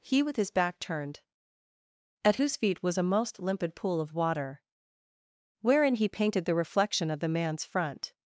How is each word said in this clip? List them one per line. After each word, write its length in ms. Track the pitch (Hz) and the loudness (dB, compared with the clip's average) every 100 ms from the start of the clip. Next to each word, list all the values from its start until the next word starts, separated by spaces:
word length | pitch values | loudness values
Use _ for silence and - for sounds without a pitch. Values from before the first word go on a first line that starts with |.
He 200 | - 262 | 0 0
with 120 | 294 | 2
his 140 | 285 196 | -2 0
back 300 | 190 175 - | 0 -2 -4
turned, 420 | - 156 143 147 _ _ _ _ _ _ _ _ _ _ | -8 -6 -6 -10 _ _ _ _ _ _ _ _ _ _
at 120 | 208 | 2
whose 200 | 208 285 | 2 0
feet 260 | - 208 175 | 0 0 0
was 160 | 180 175 | 0 0
a 60 | |
most 340 | 180 202 233 - | 2 2 0 -4
limpid 380 | 185 190 170 | -4 -2 -4
pool 240 | - 196 170 | -4 -2 -2
of 140 | 156 | -2
water, 480 | 156 165 156 135 139 _ _ _ _ _ _ _ _ _ _ | -2 -2 -2 -6 -10 _ _ _ _ _ _ _ _ _ _
wherein 360 | 220 294 285 226 | 2 4 4 2
he 120 | 214 | 0
painted 380 | - 214 202 170 | 2 0 0 0
the 80 | |
reflection 560 | 170 165 202 208 - 160 | 0 0 0 0 0 -2
of 80 | 151 | -2
the 100 | 165 | -2
man's 360 | 165 165 156 | 0 -2 -4
front. 500 | - 190 156 - - _ _ | -4 -2 -2 -6 -14 _ _